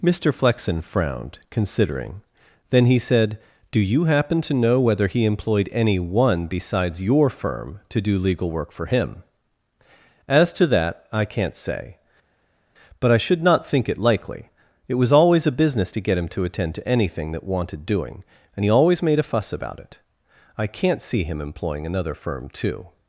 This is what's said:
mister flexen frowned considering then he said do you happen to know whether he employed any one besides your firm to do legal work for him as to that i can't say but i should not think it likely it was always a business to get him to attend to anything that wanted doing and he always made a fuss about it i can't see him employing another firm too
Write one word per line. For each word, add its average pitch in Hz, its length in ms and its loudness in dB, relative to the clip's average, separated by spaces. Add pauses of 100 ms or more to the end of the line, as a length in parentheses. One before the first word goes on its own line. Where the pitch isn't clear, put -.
mister 170 280 2
flexen 113 500 0
frowned 67 560 -4 (140)
considering 90 680 -2 (500)
then 123 140 6
he 127 120 4
said 110 400 2 (320)
do 110 100 0
you 110 280 2
happen 156 380 2
to 147 120 -4
know 123 260 4
whether 104 280 2
he 117 160 0
employed 104 480 0
any 110 260 2
one 90 480 0
besides 90 560 -4
your 135 260 2
firm 69 600 -8
to 113 120 -2
do 101 160 0
legal 92 320 0
work 80 220 -6
for 82 160 -8
him 90 380 -2 (1040)
as 160 240 4
to 180 140 2
that 87 440 0
i 107 140 0
can't 98 320 -4
say - 400 -8 (1040)
but 123 100 2
i 117 80 6
should 165 240 0
not 170 240 4
think 131 240 0
it - 80 -2
likely - 540 -2 (360)
it 127 60 -4
was 127 180 2
always 165 360 6
a 135 140 0
business 123 300 0
to 110 100 -6
get 95 160 0
him 87 100 -2
to 95 160 -4
attend 87 300 -4
to - 140 -8
anything 90 440 0
that 80 120 -8
wanted 90 420 -6
doing 90 360 -4 (320)
and 101 120 -2
he 101 60 2
always 165 340 4
made 151 160 2
a - 80 -6
fuss - 240 -4
about - 260 -10
it - 220 -20 (580)
i 107 80 -2
can't 180 360 -2
see 107 200 -2
him 78 180 -4
employing 76 460 -6
another 82 300 -4
firm 67 320 -10
too 82 400 -6 (200)